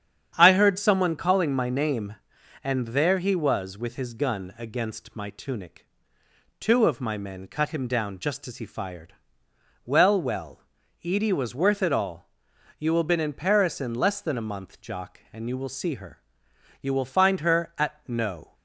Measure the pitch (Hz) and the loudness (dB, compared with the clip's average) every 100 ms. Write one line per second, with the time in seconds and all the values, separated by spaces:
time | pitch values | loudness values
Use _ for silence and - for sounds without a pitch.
0 | _ _ _ - 180 185 202 175 - 190 | _ _ _ 6 8 8 4 4 2 2
1 | 180 160 175 190 160 135 123 127 156 123 | 2 0 2 2 2 0 0 0 0 0
2 | 101 107 _ _ _ - 139 131 117 127 | -4 -10 _ _ _ -10 -2 -2 0 2
3 | 165 190 185 185 147 113 95 98 117 131 | 2 2 2 2 2 0 -2 -6 -6 -4
4 | 123 113 135 101 92 - 117 120 113 - | -8 -2 0 0 -6 -10 -6 -4 -4 -6
5 | - 117 104 - - 120 87 - _ _ | -12 -10 -10 -8 -6 -6 -8 -16 _ _
6 | _ _ _ _ _ _ - 247 196 127 | _ _ _ _ _ _ 2 4 4 2
7 | 120 107 101 95 95 - 147 151 123 120 | -4 -4 -6 -8 -10 -4 -4 -4 -2 -2
8 | 104 92 147 - - - 104 - 95 90 | -2 -4 -6 -6 -14 -12 -10 -8 -8 -10
9 | 82 _ _ _ _ _ _ _ - 147 | -16 _ _ _ _ _ _ _ 0 4
10 | 185 202 139 101 78 69 _ _ _ _ | 4 4 0 -4 -6 -16 _ _ _ _
11 | 170 196 214 170 120 120 190 202 180 127 | -4 0 0 0 -2 2 2 2 0 0
12 | 98 85 _ _ _ _ _ _ 156 165 | -2 -8 _ _ _ _ _ _ 0 0
13 | 156 170 151 139 170 208 180 - 127 117 | 2 0 0 -2 0 2 2 -2 -4 0
14 | 180 - - 127 110 101 95 - - 95 | 0 0 -4 -2 -2 -6 -8 -16 -10 -8
15 | 90 - _ 113 113 127 131 - 175 117 | -8 -14 _ -8 -6 -4 -6 -6 -6 -6
16 | 90 - _ _ _ _ _ _ 135 135 | -10 -16 _ _ _ _ _ _ -2 -2
17 | 127 - 190 190 165 165 165 - 151 - | 0 2 2 2 2 2 0 -4 -4 -4
18 | - 117 110 85 - _ | -6 -2 -2 -4 -14 _